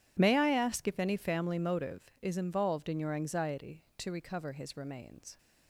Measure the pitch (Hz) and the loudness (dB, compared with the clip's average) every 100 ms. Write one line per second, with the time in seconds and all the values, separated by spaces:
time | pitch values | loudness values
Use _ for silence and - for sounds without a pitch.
0 | _ - 190 262 294 262 240 233 - 196 | _ 4 6 8 6 4 2 0 -2 0
1 | 185 202 - 165 175 175 170 180 139 - | -2 0 0 0 0 0 0 0 -2 -8
2 | - _ 190 180 180 185 202 156 156 156 | -16 _ -4 -2 0 2 2 0 -2 -2
3 | 151 151 156 175 156 139 - 156 _ - | -2 -2 -2 -2 -2 -4 -8 -16 _ -10
4 | 190 175 - 185 156 139 - - 139 131 | -8 -8 -6 -6 -6 -8 -10 -8 -10 -10
5 | 65 - - - _ _ | -14 -16 -20 -20 _ _